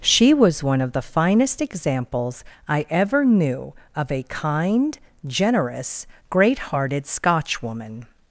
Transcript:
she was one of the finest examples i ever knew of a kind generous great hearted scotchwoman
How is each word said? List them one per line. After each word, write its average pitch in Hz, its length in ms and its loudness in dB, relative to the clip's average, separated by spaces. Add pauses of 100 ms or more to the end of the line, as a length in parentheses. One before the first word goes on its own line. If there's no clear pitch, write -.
she 254 320 6
was 220 300 4
one 135 180 2
of 131 120 -4
the 135 80 -2
finest 202 600 2
examples 127 800 -4 (240)
i 151 220 0
ever 202 340 2
knew 139 500 2 (220)
of 147 160 -4
a 135 120 -2
kind 190 720 -2 (280)
generous 135 840 -2 (220)
great 208 280 0
hearted 139 480 -4
scotchwoman 113 1000 -4 (240)